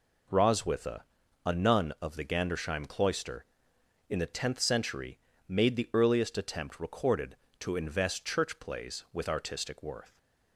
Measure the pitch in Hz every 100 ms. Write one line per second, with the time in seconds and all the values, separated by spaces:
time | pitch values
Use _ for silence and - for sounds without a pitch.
0 | _ _ _ 95 107 110 87 71 - 55
1 | - _ _ _ 90 87 104 113 80 -
2 | 80 78 76 87 90 82 - 78 - -
3 | 98 90 - 62 - _ _ _ _ _
4 | _ 101 82 - 127 127 - 120 107 67
5 | 65 - _ _ - 95 120 123 117 113
6 | 117 120 113 - - - 73 - 82 -
7 | 135 92 67 - _ _ - 90 78 85
8 | 92 - - - 160 - - 64 58 -
9 | - 85 82 78 - 69 - 73 76 65
10 | - _ _ _ _